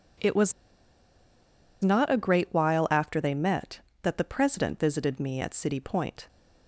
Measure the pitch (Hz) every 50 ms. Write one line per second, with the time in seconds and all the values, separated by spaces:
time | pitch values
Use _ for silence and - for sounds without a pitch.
0 | _ _ _ - - 202 - 202 208 190 - _ _ _ _ _ _ _ _ _
1 | _ _ _ _ _ _ _ _ _ _ _ _ - _ _ _ 196 190 196 226
2 | 285 - 269 226 - 190 180 180 175 - - 170 156 156 160 160 160 - 151 151
3 | 151 - - 160 147 147 139 143 156 190 185 - - - - - _ _ _ _
4 | - 170 - - 170 - - - 277 277 - - - 82 - - 165 151 143 156
5 | 147 143 135 - 143 135 131 131 - - - - - 147 143 131 135 - - 185
6 | 147 - - - - - _ _ _ _ _ _ _